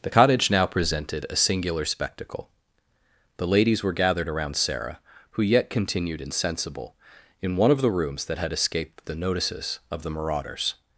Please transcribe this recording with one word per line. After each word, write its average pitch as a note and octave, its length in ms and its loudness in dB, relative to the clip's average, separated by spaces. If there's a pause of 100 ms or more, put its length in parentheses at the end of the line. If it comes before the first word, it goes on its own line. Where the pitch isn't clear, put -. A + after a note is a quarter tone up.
The - 60 -2
cottage B2+ 420 6
now F#2+ 160 4
presented D#2 640 -2
a - 60 -10
singular F2 500 0
spectacle. - 640 -8 (880)
The F2 100 -2
ladies G#2+ 360 4
were F#2+ 100 0
gathered E2+ 360 2
around D2+ 260 -4
Sarah, B1+ 440 -4 (320)
who A2 120 -2
yet A2 260 4
continued F2 520 -2
insensible, C#2+ 760 -6 (460)
in F#2 160 -2
one A2 140 6
of C#3 100 4
the B2 100 4
rooms D2+ 340 -2
that D#2+ 140 -4
had E2 140 -2
escaped - 520 -4
the D#2+ 100 -6
notices F2+ 640 -4 (120)
of D#2+ 120 -8
the E2 80 -6
marauders. D#2 640 -4 (240)